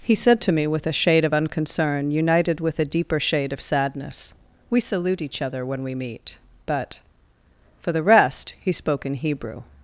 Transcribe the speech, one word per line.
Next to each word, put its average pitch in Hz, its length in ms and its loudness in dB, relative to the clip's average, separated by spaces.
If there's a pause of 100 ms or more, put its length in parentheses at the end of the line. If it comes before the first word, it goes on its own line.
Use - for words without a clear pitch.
He 226 140 2
said 233 260 4
to - 100 2
me, 156 160 2
with 151 200 -2
a 160 40 -2
shade 160 320 4
of 151 120 0
unconcern 151 760 -2
united 165 480 2
with 160 200 -2
a 151 60 2
deeper 160 340 -2
shade 139 320 -2
of 135 80 -8
sadness: 139 720 -4 (360)
"We 240 100 2
salute 180 420 -2
each 147 200 -8
other 131 240 -4
when 131 180 -6
we 131 100 -6
meet." 127 440 -10 (280)
But, 139 340 -4 (840)
for 170 100 -2
the 160 100 0
rest, 175 580 4
he 185 120 -2
spoke 147 340 -2
in 139 100 -4
Hebrew. 127 480 -6 (200)